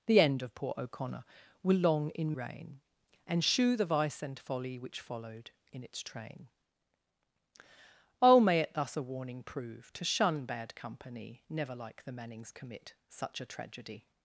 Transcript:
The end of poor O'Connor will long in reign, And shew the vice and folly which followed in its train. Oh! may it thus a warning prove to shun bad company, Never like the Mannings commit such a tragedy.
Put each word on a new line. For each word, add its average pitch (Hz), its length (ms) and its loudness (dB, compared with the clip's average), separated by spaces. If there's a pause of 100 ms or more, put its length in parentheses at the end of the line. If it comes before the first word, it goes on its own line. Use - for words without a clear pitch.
The 220 120 10
end 139 220 6
of 127 140 -8
poor 131 220 -4
O'Connor 123 460 -6 (380)
will 190 160 6
long 156 340 4
in 156 220 -2
reign, 135 500 -8 (460)
And 170 180 2
shew 247 320 4
the 214 80 2
vice 151 380 0
and 135 160 -8
folly 127 400 -6
which - 220 -10
followed 113 500 -10 (200)
in 127 120 -12
its - 180 -12
train. - 480 -14 (1700)
Oh! 254 180 10
may 180 200 6
it - 120 -2
thus 147 240 -4
a 147 60 -2
warning 127 400 -8
prove 120 500 -10
to - 120 -8
shun 156 420 0
bad 117 280 -8
company, 117 720 -12
Never 147 280 -4
like 117 300 -12
the 135 80 -10
Mannings 117 380 -12
commit - 440 -14 (120)
such - 320 -10
a 127 60 -8
tragedy. - 640 -12 (180)